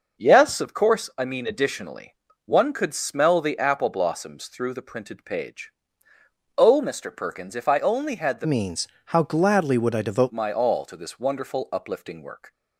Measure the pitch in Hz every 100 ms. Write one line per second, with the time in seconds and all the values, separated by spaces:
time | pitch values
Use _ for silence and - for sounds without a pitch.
0 | _ _ 113 220 294 - 139 - 214 214
1 | - - 131 131 120 104 135 - 85 58
2 | - _ _ _ - 151 277 - 175 -
3 | - 143 156 175 151 - 135 139 120 95
4 | 87 78 - 71 - - 127 123 - 117
5 | 101 104 - 90 64 - - _ _ _
6 | _ _ _ _ _ - 196 285 202 -
7 | 98 - 90 87 92 117 131 143 170 247
8 | 302 214 151 117 156 131 95 82 - _
9 | - 170 156 156 190 202 151 123 117 113
10 | 107 104 127 113 107 110 120 82 69 85
11 | 82 - 127 139 131 135 - 92 - 95
12 | - 82 71 - - _ _